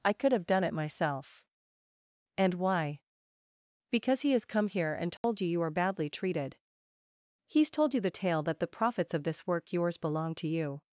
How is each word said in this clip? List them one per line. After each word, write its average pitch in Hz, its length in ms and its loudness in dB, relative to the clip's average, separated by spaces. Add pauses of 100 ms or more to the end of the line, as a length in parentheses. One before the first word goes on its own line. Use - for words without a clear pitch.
"I 202 100 2
could 269 180 2
have 202 140 0
done 190 180 2
it 170 100 -2
myself. 151 720 -4 (920)
And 185 180 2
why? 175 460 0 (920)
Because 254 300 2
he 285 100 2
has 247 140 4
come 214 220 0
here 165 260 -2
and 165 180 -2
told 233 300 -2
you 180 60 0
you 170 140 0
are 165 80 0
badly 175 400 0
treated. 156 480 -4 (880)
He's 302 240 4
told 302 240 2
you 247 80 2
the 185 80 0
tale 170 340 0
that 160 160 -2
the 170 80 0
profits - 460 -2
of 151 100 -2
this 156 220 -4
work 170 280 -2
yours 175 240 0
belong 160 380 -2
to - 120 -4
you. 151 340 -2 (180)